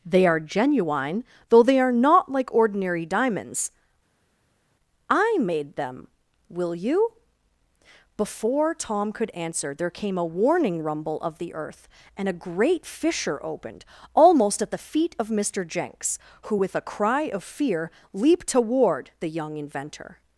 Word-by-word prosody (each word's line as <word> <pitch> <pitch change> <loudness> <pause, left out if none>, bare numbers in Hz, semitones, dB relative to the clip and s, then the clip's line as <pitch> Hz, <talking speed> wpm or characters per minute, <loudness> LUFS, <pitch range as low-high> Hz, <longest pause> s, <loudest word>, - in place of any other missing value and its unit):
They 185 +2 +5
are 165 -2 +4
genuine, 180 - 0 0.3
though 230 +1 +10
they 270 +1 +5
are 255 0 +3
not 280 +7 +5
like 265 -2 -2
ordinary 195 -7 +1
diamonds. 200 +9 -1 1.4
I 425 0 +4
made 155 - -3
them. 130 -4 -8 0.4
Will 175 -2 -4
you" 340 - +1 1.1
Before 255 +10 -1
Tom 215 -8 -4
could 225 +1 -4
answer, 165 -4 -4
there 175 +4 -4
came 190 +2 -5
a 170 - -1
warning 210 - +1
rumble 155 0 -5
of 170 -1 -6
the 175 -1 -9
earth, 155 -1 -11 0.3
and 195 -1 -4
a 175 -3 -4
great 225 - 0
fissure 330 +2 -3
opened, - - -11 0.3
almost 230 - +7
at 205 - -3
the 190 - -5
feet 330 - -2
of 230 -1 -4
Mister 205 -2 -1
Jenks, 160 - -4 0.3
who, 215 - -2
with 195 -2 -1
a - - -1
cry 235 +8 0
of 200 -10 -6
fear, 165 - -3 0.2
leaped 295 - +3
toward 250 +1 +2
the 170 -4 -5
young 155 -1 -7
inventor. 145 - -11
200 Hz, 145 wpm, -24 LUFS, 165-255 Hz, 1.4 s, though